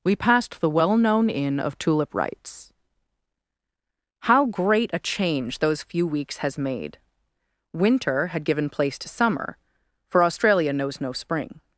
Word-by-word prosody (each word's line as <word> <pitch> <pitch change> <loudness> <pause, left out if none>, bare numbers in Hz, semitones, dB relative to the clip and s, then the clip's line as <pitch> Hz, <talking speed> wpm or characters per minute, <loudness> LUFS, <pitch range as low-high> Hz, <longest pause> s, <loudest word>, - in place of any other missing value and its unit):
We 190 +3 +3
passed 240 +2 +2
the 165 - +2
well 165 +7 +3
known 225 0 +4
inn 140 -4 -2
of 140 0 -4
Tulip 155 -3 0
Wright's. - - -6 1.5
How 260 +5 +5
great 215 0 +1
a 170 - -1
change 145 - -2
those 155 -1 0
few 175 0 -2
weeks 150 -3 -5
has 145 -1 -4
made! 130 - -5 0.8
Winter 175 - +1
had 165 -4 -6
given 150 -1 -1
place 140 -1 -2
to - - -10
summer, 235 -1 -1 0.5
for 180 -1 +5
Australia 175 -2 +3
knows 140 0 -4
no 130 -2 -4
spring. 155 +3 -6
160 Hz, 150 wpm, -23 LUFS, 140-205 Hz, 1.5 s, How